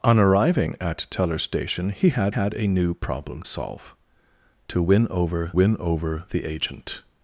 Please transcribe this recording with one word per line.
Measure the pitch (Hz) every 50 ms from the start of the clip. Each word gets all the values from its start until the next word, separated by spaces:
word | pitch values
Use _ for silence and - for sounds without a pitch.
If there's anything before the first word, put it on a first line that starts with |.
| -
On | 120 117
arriving | 110 101 98 95 98 113 160 175 147 85 80 - -
at | 92 85 80 - - _
Teller | - - 92 85 82
station | 78 - - - 76 73 - - - 87 98
he | 101 - - 180
had | 127 127 98 101
had | - 117 98 104
a | - 107 110
new | 101 95 92 87 87 85
problem | _ - - 67 69 69 71 69 80 87
solve, | - - - 60 50 - - - - - _ _ _ _ _ _ _ _ _ _ _ _ _ _ -
to | - 90
win | 85 85 98 107 117 -
over | - 90 87 82 85 85 85 85
win | 85 87 92 104 110
over | - 87 85 82 80 82 80 80 78 80 _
the | - 85 -
agent. | 78 78 78 - - 69 - - - - - _ _ _ _